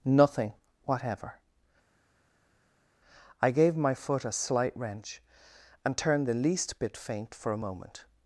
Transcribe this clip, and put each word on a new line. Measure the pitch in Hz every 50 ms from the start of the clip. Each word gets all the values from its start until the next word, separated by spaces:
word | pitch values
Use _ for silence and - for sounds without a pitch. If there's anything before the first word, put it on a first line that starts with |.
| _
"Nothing | 131 135 139 143 143 - - 113 107 - _ _ _ _ _ _
whatever. | - 135 123 - 123 104 - - - - _ _ _ _ _ _ _ _ _ _ _ _ _ _ _ _ _ _ _ _ _ _ _ _ _ _ _ _ _ _ _ _ _ _ _ - - - - - _
I | - 131
gave | 127 147 160 170 165
my | 160 147 135 131
foot | - - - 139 131 -
a | 117
slight | 107 - - - 135 120 123 127 -
wrench, | - 127 107 101 110 - - - - _ _ _ - - - - - - - - _ _
and | 131 131
turned | - - 160 147 143 139
the | 123 117
least | 120 127 160 185 180 - - - _
bit | 123 107 -
faint | - - - 113 104 110 - -
for | - - 117 107
a | 107
moment." | 110 98 95 90 90 - - - - _ _ _ _